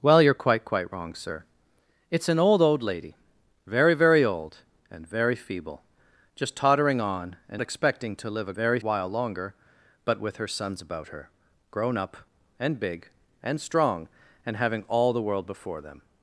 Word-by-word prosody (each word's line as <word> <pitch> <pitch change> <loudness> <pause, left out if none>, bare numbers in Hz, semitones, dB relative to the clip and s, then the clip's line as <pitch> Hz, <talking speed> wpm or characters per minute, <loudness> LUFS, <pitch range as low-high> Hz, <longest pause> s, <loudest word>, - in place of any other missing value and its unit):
Well, 155 +3 +10
you're 140 -3 +8
quite, 115 -4 +2
quite 90 - -2
wrong, 85 -3 -9
sir. 80 - -10 0.6
It's 165 0 -1
an 165 -1 +3
old, 205 +4 +7
old 150 -4 +5
lady, 95 -7 -6 0.5
very, 140 - +6
very 160 -2 +7
old, 80 -2 -4 0.3
and 80 -1 -16
very 115 +5 +1
feeble, 95 -8 -10 0.5
just - - -5
tottering 140 -2 +4
on, 90 -3 -5
and - - -7
expecting 105 -4 -1
to 115 - -9
live 110 -1 -5
a - - -6
very 115 +4 +1
while 105 -4 -1
longer, 100 -3 -5 0.5
but - - +1
with - - -6
her - - -6
sons 100 -1 -5
about - - -10
her, - - -15 0.4
grown 115 +3 -2
up, 95 -2 -5 0.4
and 140 +4 -1
big, 85 -6 -6 0.3
and 145 +5 -4
strong, 145 - +1 0.4
and 115 -2 -5
having 115 -2 -1
all 120 +1 +3
the 120 -1 -2
world 100 -4 -3
before - - -10
them. - - -18
115 Hz, 175 wpm, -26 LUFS, 95-140 Hz, 0.6 s, Well